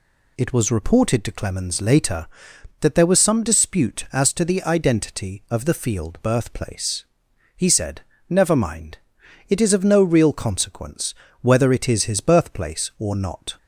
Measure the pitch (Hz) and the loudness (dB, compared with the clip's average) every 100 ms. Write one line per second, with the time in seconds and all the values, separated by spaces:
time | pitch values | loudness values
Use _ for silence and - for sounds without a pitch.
0 | _ _ _ - 120 123 110 113 - 247 | _ _ _ -8 -2 0 0 0 2 2
1 | 247 - - - 104 92 90 85 101 147 | 2 0 -4 -8 -6 -6 -6 -4 2 2
2 | - 82 - - - - - _ 156 170 | 2 -4 -8 -20 -20 -20 -20 _ 0 2
3 | 170 185 - 226 220 - - 185 110 - | 4 4 4 0 2 2 2 2 -2 -2
4 | - 131 139 - 170 185 160 170 147 113 | -6 -2 -2 -2 -2 -2 -2 0 0 -2
5 | - - 95 98 _ 117 143 160 127 95 | -4 -10 -10 -12 _ -4 -2 -4 -4 -6
6 | 80 - 110 120 - - - - - - | -8 -8 -4 -4 -4 -12 -12 -10 -8 -8
7 | _ _ _ _ _ _ 180 - 78 - | _ _ _ _ _ _ 0 0 -2 -12
8 | _ _ _ 180 175 147 90 80 80 - | _ _ _ 0 2 2 0 -8 -16 -20
9 | _ _ - - _ 196 220 196 202 202 | _ _ -20 -20 _ 0 2 2 4 4
10 | 190 165 156 - 117 92 - - - - | 4 4 4 2 -6 -6 -8 -10 -18 -10
11 | - - - _ 120 127 131 123 - 110 | -12 -12 -20 _ 2 4 4 2 0 -2
12 | - 104 - 170 - - 80 - - _ | -2 -4 2 2 2 -8 -8 -8 -10 _
13 | 104 101 92 - - - | -6 -4 -6 -8 -14 -14